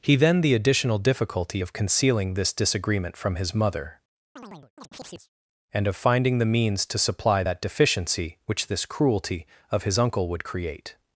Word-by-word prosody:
He 145 Hz, -, +6 dB
then 165 Hz, +5 st, +5 dB
the 145 Hz, -6 st, +4 dB
additional 120 Hz, 0 st, +2 dB
difficulty 100 Hz, -5 st, -1 dB
of 90 Hz, -1 st, -6 dB
concealing 100 Hz, -1 st, +2 dB
this 95 Hz, -2 st, 0 dB
disagreement 100 Hz, -5 st, -1 dB
from 100 Hz, -3 st, -3 dB
his 90 Hz, -1 st, -4 dB
mother, 110 Hz, -3 st, -3 dB, 1.7 s
and 105 Hz, 0 st, -1 dB
of 100 Hz, -2 st, -2 dB
finding 125 Hz, 0 st, +2 dB
the 115 Hz, -, +2 dB
means 110 Hz, -4 st, +1 dB
to -, -, -5 dB
supply 100 Hz, -4 st, +2 dB
that 90 Hz, -1 st, -4 dB
deficiency 90 Hz, -, +1 dB
which -, -, -2 dB
this -, -, -2 dB
cruelty 100 Hz, -, -1 dB, 0.2 s
of -, -, -2 dB
his 100 Hz, -, +1 dB
uncle 110 Hz, -7 st, 0 dB
would 85 Hz, -, -6 dB
create. 90 Hz, -2 st, -9 dB
105 Hz, 155 wpm, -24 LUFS, 95-125 Hz, 1.7 s, He